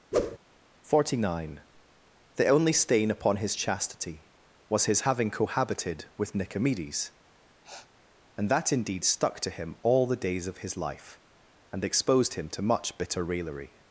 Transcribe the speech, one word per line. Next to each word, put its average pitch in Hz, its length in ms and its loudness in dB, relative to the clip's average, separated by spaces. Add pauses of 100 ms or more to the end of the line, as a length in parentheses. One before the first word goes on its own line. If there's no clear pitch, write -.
(840)
Forty 147 380 2
nine. 80 380 -4 (720)
The 107 120 4
only 160 240 6
stain 110 380 4
upon 101 280 2
his 104 180 -2
chastity - 800 -6 (360)
was 107 160 2
his 107 240 2
having 120 240 2
cohabited 101 760 -2 (120)
with 104 160 -4
Nicomedes; 98 800 -2 (1300)
and 104 100 -2
that 143 240 2
indeed 104 320 -2
stuck - 380 0
to - 80 -4
him 82 320 -8
all 127 260 4
the 123 160 -2
days 92 240 -2
of 92 120 -10
his - 180 -8
life, 76 420 -8 (540)
and 98 100 -4
exposed 127 520 2
him 80 160 -6
to - 100 -8
much 110 360 0
bitter 87 280 -2
raillery. 82 640 -6